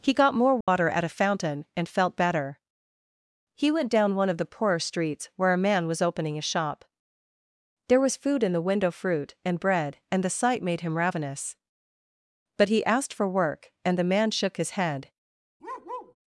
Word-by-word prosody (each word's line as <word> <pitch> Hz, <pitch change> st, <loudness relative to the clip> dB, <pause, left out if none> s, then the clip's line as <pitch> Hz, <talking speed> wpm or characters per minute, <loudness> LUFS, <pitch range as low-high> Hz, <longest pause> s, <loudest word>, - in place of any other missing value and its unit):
He 275 Hz, -, +3 dB
got 275 Hz, 0 st, +5 dB
more 255 Hz, +2 st, +4 dB
water 185 Hz, -7 st, +2 dB
at 170 Hz, +2 st, 0 dB
a 165 Hz, -, -6 dB
fountain 180 Hz, -7 st, 0 dB
and 170 Hz, -1 st, -2 dB
felt 180 Hz, 0 st, 0 dB
better. 155 Hz, -6 st, -1 dB, 1.0 s
He 295 Hz, 0 st, +2 dB
went 305 Hz, -7 st, -1 dB
down 210 Hz, -4 st, +3 dB
one 195 Hz, 0 st, +2 dB
of 180 Hz, -1 st, -2 dB
the 170 Hz, -, -2 dB
poorer 195 Hz, -3 st, 0 dB
streets 160 Hz, -2 st, -4 dB
where 185 Hz, -1 st, +3 dB
a 180 Hz, +1 st, +1 dB
man 200 Hz, -4 st, +2 dB
was 165 Hz, +1 st, -3 dB
opening 170 Hz, -3 st, -1 dB
a 150 Hz, -, -3 dB
shop. 160 Hz, -4 st, -2 dB, 1.0 s
There 255 Hz, +1 st, +6 dB
was 270 Hz, -2 st, +2 dB
food 280 Hz, 0 st, -1 dB
in 200 Hz, -5 st, +2 dB
the 170 Hz, -, 0 dB
window 190 Hz, +1 st, +1 dB
fruit 170 Hz, -4 st, -4 dB
and 180 Hz, -1 st, -1 dB
bread 170 Hz, -6 st, 0 dB
and 190 Hz, +1 st, 0 dB
the 185 Hz, -, 0 dB
sight 245 Hz, +3 st, 0 dB
made 170 Hz, -2 st, -2 dB
him 165 Hz, -1 st, -4 dB
ravenous. 165 Hz, -5 st, -3 dB, 1.0 s
But 205 Hz, -1 st, +5 dB
he 220 Hz, -1 st, +2 dB
asked 245 Hz, +7 st, +1 dB
for 205 Hz, -3 st, -1 dB
work 185 Hz, -6 st, -2 dB
and 180 Hz, 0 st, +2 dB
the 180 Hz, -, +1 dB
man 205 Hz, +5 st, +2 dB
shook 195 Hz, -3 st, -1 dB
his 165 Hz, -1 st, -2 dB
head. 155 Hz, -8 st, -3 dB
180 Hz, 185 wpm, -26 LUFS, 165-205 Hz, 1.0 s, There